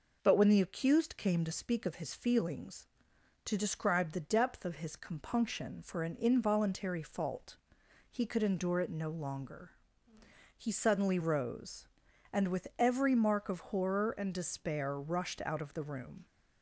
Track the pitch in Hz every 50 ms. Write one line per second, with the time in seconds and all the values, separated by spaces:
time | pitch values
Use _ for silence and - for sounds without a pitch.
0 | _ _ _ _ _ 208 180 175 208 202 208 202 185 - - - - 262 285 320
1 | 320 - - - - 190 175 170 165 160 160 - - - 240 233 - 175 - -
2 | 160 - - - - 240 240 233 170 175 143 - - 190 - - - _ _ _
3 | _ _ _ _ _ _ _ _ _ - 214 185 208 196 - - - 208 175 180
4 | 180 160 156 180 151 _ - 220 240 254 - - - 175 165 151 165 151 - -
5 | - - 170 147 - - - 233 233 220 - - - - 180 175 - - - 175
6 | 165 165 170 - - 233 254 254 208 214 214 214 214 196 185 - - 185 180 165
7 | 151 - - - 160 131 113 - - - - _ _ _ - _ _ _ - -
8 | _ _ - - 240 233 - 226 214 202 190 151 180 175 175 180 180 - - 156
9 | 160 156 160 165 147 139 139 135 135 - - - 180 165 _ _ _ _ _ _
10 | _ _ 220 214 - - - - - _ _ _ - 226 202 - - 226 208 190
11 | 202 196 185 180 160 165 156 143 127 117 - - - - - - - _ _ _
12 | _ _ _ _ _ - - 208 196 180 185 180 - - _ - 226 247 240 262
13 | 277 269 262 233 220 214 208 208 - - 190 175 - - - 190 185 190 190 202
14 | 208 220 - - 202 196 175 185 170 - - - _ 175 151 151 139 139 143 143
15 | 143 156 170 175 175 - - - - 139 156 156 156 143 - 160 147 147 143 131
16 | - 151 - 185 175 _ _ _ _ _ _ _